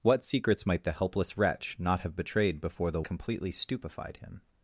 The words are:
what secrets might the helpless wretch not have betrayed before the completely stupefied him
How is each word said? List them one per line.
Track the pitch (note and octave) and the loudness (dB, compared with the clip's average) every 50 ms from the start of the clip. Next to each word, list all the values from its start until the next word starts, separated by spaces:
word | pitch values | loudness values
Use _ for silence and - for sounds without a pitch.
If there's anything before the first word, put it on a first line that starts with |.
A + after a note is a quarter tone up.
what | - A2+ C3 B2 - | 6 6 4 6 4
secrets | - - C3 - A2+ G2+ - - | 2 0 2 4 4 2 4 4
might | G2 F2 E2+ - | 0 0 2 0
the | E2+ E2 | -4 -2
helpless | - F#2+ F2+ - G2 F2+ - - | 0 -2 0 2 0 0 0 2
wretch | G2 G#2 F2+ - - - - - | 2 2 2 2 0 -6 -10 -6
not | - F2 F2+ F#2 F2+ | -2 0 0 2 2
have | - F2 D#2+ | 0 -4 -4
betrayed | F#2 E2 - - G#2+ G#2 G2 D#2+ D2+ | -4 -6 -2 0 2 2 2 0 -2
before | E2 E2 - - F2 E2+ | -6 -6 -2 0 -2 0
the | D#2 E2 | 0 -2
completely | D#2 - F#2 E2+ - - A#2 - - F#2 | -2 -2 -6 -6 -4 -6 -4 -4 -4 -6
stupefied | F2 - - - C3 - - - - - - - - - | -4 -6 -4 -4 -6 -6 -6 -10 -10 -10 -10 -10 -12 -14
him | - - - A2+ _ _ _ _ | -14 -16 -16 -16 _ _ _ _